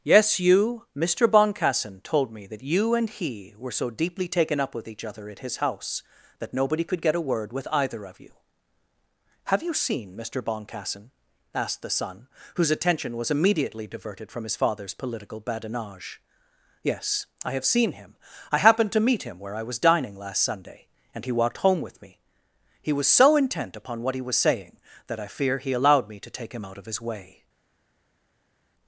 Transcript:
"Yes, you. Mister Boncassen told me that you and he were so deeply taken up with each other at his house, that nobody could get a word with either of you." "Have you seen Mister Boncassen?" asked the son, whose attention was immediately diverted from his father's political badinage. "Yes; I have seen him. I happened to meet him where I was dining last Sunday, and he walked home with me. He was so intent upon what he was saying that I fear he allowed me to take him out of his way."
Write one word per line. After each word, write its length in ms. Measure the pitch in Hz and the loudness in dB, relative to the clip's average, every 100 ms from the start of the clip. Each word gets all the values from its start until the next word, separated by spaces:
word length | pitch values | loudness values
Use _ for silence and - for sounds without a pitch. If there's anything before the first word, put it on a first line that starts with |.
"Yes, 360 | 143 196 214 - | 8 6 6 2
you. 480 | 180 185 220 233 _ | 6 6 6 -2 _
Mister 320 | 139 175 - 226 | -4 -2 2 6
Boncassen 720 | 208 214 202 156 127 110 95 | 6 6 2 0 0 -6 -10
told 300 | - 151 123 | 0 0 0
me 160 | 110 101 | -6 -12
that 160 | 107 | -10
you 320 | 135 175 226 | -2 0 2
and 120 | 233 226 | 0 0
he 460 | - 160 107 95 | -4 -6 -6 -12
were 160 | 101 123 | -10 -8
so 200 | - 123 | -4 -4
deeply 360 | 113 175 185 180 | -2 -4 -2 -2
taken 320 | 180 160 147 | 0 2 0
up 140 | 139 | -2
with 140 | 120 110 | -6 -10
each 180 | 110 | -10
other 240 | 110 101 104 | -10 -10 -12
at 100 | 101 | -10
his 180 | 127 - | -8 -2
house, 440 | 113 101 - - _ _ - _ | -2 -2 -8 -10 _ _ -20 _
that 160 | 110 | -6
nobody 280 | 127 135 156 | -2 0 0
could 200 | 165 175 | -2 0
get 120 | 156 | 0
a 60 | 170 | 0
word 320 | 151 117 104 | -2 -2 -2
with 140 | 123 - | -6 -2
either 320 | 151 135 113 | 0 0 -4
of 140 | 98 - | -10 -16
you." 140 | - _ _ _ _ _ _ _ _ _ _ _ | -20 _ _ _ _ _ _ _ _ _ _ _
"Have 160 | - 208 | -2 0
you 140 | 339 | 0
seen 400 | - - 165 98 | -4 -2 -4 -4
Mister 260 | 98 113 131 | -10 -6 -4
Boncassen?" 680 | 117 110 107 107 98 101 110 _ _ _ _ | -4 -6 -6 -10 -8 -10 -14 _ _ _ _
asked 280 | 135 113 - | -6 -4 -6
the 80 | - | -6
son, 400 | - 104 92 123 - - | -4 -6 -8 -20 -20 -10
whose 160 | - 156 | -2 0
attention 460 | 151 180 160 123 117 | 2 2 0 -2 -4
was 120 | 120 | 0
immediately 580 | 147 185 170 120 113 107 | 2 4 2 -2 -4 -8
diverted 440 | 110 110 98 107 | -8 -10 -10 -10
from 140 | 120 | -8
his 100 | 110 | -6
father's 380 | - 127 107 101 | 0 0 0 -8
political 480 | - 127 113 104 110 | -8 -6 -6 -8 -8
badinage. 800 | 107 113 110 120 107 95 - - _ _ _ _ _ _ | -6 -6 -4 -6 -6 -10 -14 -16 _ _ _ _ _ _
"Yes; 460 | 147 104 - - - _ | -4 -4 -4 -6 -8 _
I 80 | 127 | -6
have 140 | 131 | -4
seen 260 | - 233 226 | 0 2 2
him. 240 | - 92 _ - - - | -2 -18 _ -20 -20 -2
I 60 | 147 | 6
happened 340 | 196 226 214 | 6 8 2
to 80 | 214 | 4
meet 220 | 226 240 | 2 2
him 140 | 120 90 | -2 -8
where 180 | 98 | -6
I 80 | 107 | -6
was 160 | 113 113 | -4 4
dining 360 | 165 165 117 | 4 4 0
last 280 | 98 98 95 | -6 -6 -2
Sunday, 440 | - 101 90 - _ _ _ | -2 -4 -8 -16 _ _ _
and 120 | 120 | -8
he 80 | 127 | -2
walked 240 | 120 120 - | 0 0 4
home 240 | 190 185 | 2 2
with 200 | 110 - | -2 -10
me. 200 | 92 _ _ _ _ _ _ _ | -20 _ _ _ _ _ _ _
He 120 | - | -2
was 160 | 143 139 | 0 2
so 260 | - 269 | 8 8
intent 400 | 302 269 180 104 | 8 2 -2 -6
upon 260 | 107 - 117 | -8 -8 -4
what 140 | 120 | -2
he 60 | 131 | -2
was 160 | 127 120 | -2 2
saying 420 | 160 117 90 _ _ - - | 2 2 -6 _ _ -20 -8
that 120 | 107 | -8
I 80 | 101 | -6
fear 320 | - 135 131 | -2 0 0
he 140 | 131 | -2
allowed 340 | 123 143 143 104 | 4 6 6 2
me 140 | 104 | -12
to 100 | - | -12
take 240 | - 117 | -10 -8
him 80 | 117 | -8
out 140 | 101 95 | -8 -10
of 80 | |
his 160 | 98 110 | -8 -6
way." 420 | 117 107 92 - _ _ _ _ _ _ _ _ _ _ _ _ _ _ | -6 -8 -10 -20 _ _ _ _ _ _ _ _ _ _ _ _ _ _